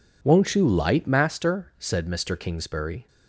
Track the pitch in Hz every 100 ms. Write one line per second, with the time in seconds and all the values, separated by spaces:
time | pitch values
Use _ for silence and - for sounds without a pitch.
0 | _ _ 135 175 196 202 165 87 78 139
1 | - 131 156 - 170 190 - _ - 95
2 | 82 87 - 92 - 82 - 78 78 104
3 | - _